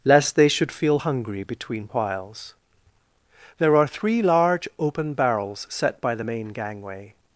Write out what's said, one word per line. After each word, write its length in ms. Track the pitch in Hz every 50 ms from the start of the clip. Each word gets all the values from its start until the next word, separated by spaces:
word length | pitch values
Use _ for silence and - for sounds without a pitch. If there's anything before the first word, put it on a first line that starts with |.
| _
Lest 300 | 135 139 147 143 - -
they 120 | - 151
should 240 | 147 - - 165 -
feel 260 | - - 165 151 147
hungry 480 | 147 - 160 139 127 113 110 101 98
between 460 | 98 - 117 - - - 120 110 104 107
whiles 640 | - 120 110 98 95 95 92 101 110 - - - _ _ _ _ _ _ _ _ _ _ _ _ _ _ _ _ _ - - - _ _
there 160 | 165 156 147
are 140 | 147 151 135
three 340 | - - - 214 226 233
large 460 | 208 180 165 170 170 175 180 170 - - _ -
open 340 | 160 147 - - 156 151
barrels 540 | 143 135 135 123 113 104 101 101 104 - - _
set 320 | - - 151 143 - _
by 140 | - 123 117
the 80 | 110
main 280 | 113 113 117 113 110 107
gangway. 680 | 104 - 107 104 107 101 101 98 95 95 101 101 _ _ _ _ _